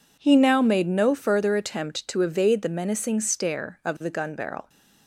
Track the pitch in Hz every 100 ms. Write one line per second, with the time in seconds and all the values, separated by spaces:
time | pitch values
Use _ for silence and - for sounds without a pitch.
0 | _ _ 285 277 262 262 240 196 175 185
1 | 220 285 - 208 202 208 208 170 156 -
2 | - 190 175 165 196 226 202 170 185 214
3 | - 220 220 - 180 143 156 180 175 151
4 | 165 165 156 147 98 - - _ _ _